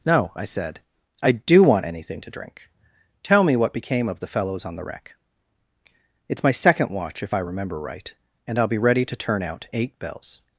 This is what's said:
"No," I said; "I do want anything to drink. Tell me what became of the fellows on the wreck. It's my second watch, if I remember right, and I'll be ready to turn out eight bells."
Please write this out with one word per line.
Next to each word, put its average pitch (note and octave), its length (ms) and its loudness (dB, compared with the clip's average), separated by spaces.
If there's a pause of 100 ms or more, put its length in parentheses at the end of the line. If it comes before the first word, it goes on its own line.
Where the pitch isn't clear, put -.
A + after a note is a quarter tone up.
"No," D3+ 300 2
I F#2+ 100 -8
said; E2 340 -6 (420)
"I C#3 100 4
do D#3 320 6
want G#2 220 6
anything E2 360 -8
to - 100 -16
drink. - 380 -16 (540)
Tell G3+ 200 4
me D3+ 120 4
what A#2 180 0
became B2 360 -4
of F2 100 -8
the - 80 -8
fellows F#2+ 380 -4
on E2+ 100 -8
the F2 80 -10
wreck. - 320 -14 (1120)
It's - 160 -4
my C#3 80 4
second D#3+ 380 2
watch, F2+ 320 -8
if G#2 140 -4
I G2+ 60 0
remember F2+ 400 -6
right, D2 340 -12 (340)
and A2+ 100 -2
I'll A#2 100 2
be A2+ 100 -2
ready B2 280 2
to B2 100 -10
turn G#2 260 -2
out E2 320 -8
eight A#2 260 -4
bells." - 420 -12 (160)